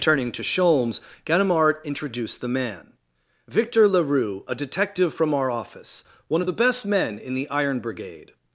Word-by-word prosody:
Turning 135 -6 +3
to - - -5
Sholmes, 145 - +3 0.3
Ganimard 160 -3 +3
introduced 140 -6 -4
the 125 - -5
man: 120 -7 -5 0.6
"Victor 225 -2 +4
Leroux, 140 - 0
a - - -4
detective 180 +6 -1
from 155 -2 0
our 135 -2 0
office, 120 -1 -8 0.2
one 160 +2 +1
of 180 - -2
the 180 - -2
best 250 +2 +5
men 195 - 0
in 130 +3 -8
the 135 +3 -4
iron 140 -2 -1
brigade 115 -1 -11
145 Hz, 160 wpm, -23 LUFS, 125-180 Hz, 0.6 s, best